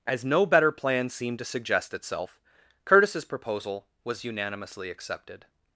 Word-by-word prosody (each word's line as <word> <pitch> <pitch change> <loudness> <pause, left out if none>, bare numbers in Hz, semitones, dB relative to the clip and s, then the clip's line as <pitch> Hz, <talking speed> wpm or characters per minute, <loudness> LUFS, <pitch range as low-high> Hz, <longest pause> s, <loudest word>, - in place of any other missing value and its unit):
As 130 -1 -2
no 165 +9 +4
better 160 -4 +7
plan 130 -3 -1
seemed 120 -1 -6
to 120 - -8
suggest 120 -3 -2
itself, - - -8 0.5
Curtis's 195 -5 +6
proposal 100 -6 -7 0.2
was 120 -5 -6
unanimously 100 -4 -7
accepted. - - -11
125 Hz, 135 wpm, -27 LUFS, 105-150 Hz, 0.5 s, better